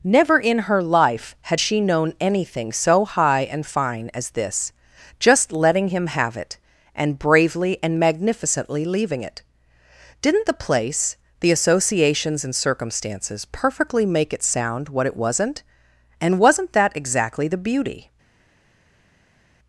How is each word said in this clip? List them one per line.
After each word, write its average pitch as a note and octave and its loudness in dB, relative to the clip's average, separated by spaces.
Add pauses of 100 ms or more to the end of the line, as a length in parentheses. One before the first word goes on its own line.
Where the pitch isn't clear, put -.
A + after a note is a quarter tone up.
Never D4 4
in A#3 2
her G3 0
life D#3+ 2
had E3 -2
she G#3+ 0
known D#3+ 0
anything E3+ -2
so F3+ 4
high C#3+ 2
and D3 -6
fine A#2+ -4
as B2 -8
this, - -4 (480)
just - 4
letting E3 2
him F3+ -2
have B2 -2
it - -12 (360)
and D3 -2
bravely E3 2
and E3 -2
magnificently D#3+ -2
leaving F3+ -4
it. - -14 (760)
Didn't G4 2
the E4 -2
place, - -2 (240)
the E3+ 4
associations D#3+ 2
and C3 -8
circumstances, A2 -6
perfectly C4+ -2
make E3 0
it C3 -8
sound B2 -4
what C3+ -2
it C3 -4
wasn't? F#3 -4 (580)
and F#3 0
wasn't D4+ 4
that G3+ 2
exactly C3+ -2
the F3+ -2
beauty? A3+ -6 (1600)